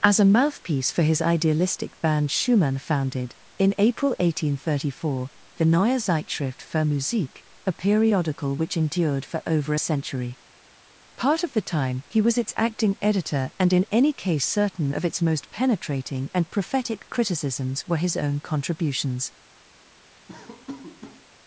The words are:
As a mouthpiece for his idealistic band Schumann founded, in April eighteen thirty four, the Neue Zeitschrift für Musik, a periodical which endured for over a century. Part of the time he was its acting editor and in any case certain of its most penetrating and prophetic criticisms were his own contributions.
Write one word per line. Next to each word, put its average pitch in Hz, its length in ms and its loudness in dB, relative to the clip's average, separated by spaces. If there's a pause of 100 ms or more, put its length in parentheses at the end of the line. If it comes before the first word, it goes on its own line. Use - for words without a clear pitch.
As 202 160 4
a 202 60 6
mouthpiece 196 640 2
for - 140 0
his 156 180 2
idealistic 165 800 0
band 151 300 0
Schumann 151 480 2
founded, 135 560 -2 (240)
in 190 180 4
April 240 420 2
eighteen 156 380 0
thirty 143 400 -2
four, 135 320 -4 (280)
the 165 80 2
Neue 190 340 4
Zeitschrift 151 600 -4
für 156 280 -2
Musik, 147 560 -2 (240)
a 196 40 0
periodical 185 840 2
which 160 220 -2
endured 151 460 0
for - 220 -6
over 151 300 0
a 151 40 0
century. 135 600 -4 (800)
Part 294 260 0
of 330 100 -4
the - 160 -2
time 131 380 -2
he 220 140 2
was 226 180 2
its 226 160 -4
acting 214 480 0
editor 170 560 0
and 180 140 4
in 180 180 4
any 262 220 4
case 160 340 -2
certain 180 480 0
of 165 100 -2
its - 160 -2
most 160 300 0
penetrating 143 840 -2
and 175 160 0
prophetic 226 600 -4
criticisms 139 760 -2
were 165 140 -2
his 170 180 -2
own 147 220 0
contributions. 143 960 -4 (2250)